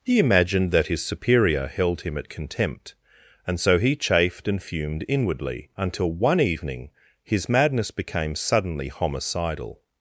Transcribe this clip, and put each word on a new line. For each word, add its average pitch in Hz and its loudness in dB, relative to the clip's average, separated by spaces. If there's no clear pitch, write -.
He 247 4
imagined 92 4
that 82 4
his 82 -4
superior 87 2
held 87 -2
him 76 -4
at 71 -8
contempt, 76 -6
and 90 -2
so 90 4
he 127 2
chafed 90 2
and 98 -2
fumed 78 -4
inwardly 76 -2
until 92 -2
one 123 2
evening 73 -2
his 101 -2
madness 127 2
became 78 -4
suddenly 82 -2
homicidal. 73 -4